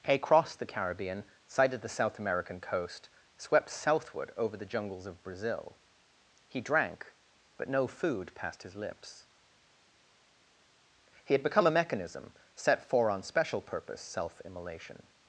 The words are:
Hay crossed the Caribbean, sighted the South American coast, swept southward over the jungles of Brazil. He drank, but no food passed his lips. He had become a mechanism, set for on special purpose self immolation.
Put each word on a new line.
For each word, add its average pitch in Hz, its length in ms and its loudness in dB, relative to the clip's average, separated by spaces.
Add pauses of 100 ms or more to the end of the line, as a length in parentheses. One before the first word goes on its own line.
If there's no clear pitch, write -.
Hay 139 140 4
crossed - 420 4
the 123 60 -4
Caribbean, 95 580 -4 (220)
sighted 127 360 2
the 110 80 -8
South 110 280 0
American 90 420 -2
coast, - 500 -6 (280)
swept - 320 2
southward - 680 -2
over 107 200 0
the 101 80 -8
jungles 95 400 -6
of 90 180 -12
Brazil. 95 540 -6 (720)
He 131 140 -6
drank, 123 440 0 (520)
but - 120 -4
no 135 180 2
food 113 460 -2
passed - 300 -8
his 92 120 -12
lips. - 520 -10 (2000)
He 143 100 4
had 135 80 4
become 170 240 6
a 160 40 10
mechanism, 156 640 0 (240)
set - 320 4
for 117 220 6
on 95 120 0
special 131 400 -2
purpose - 400 -8
self - 440 -6
immolation. 87 580 -12 (240)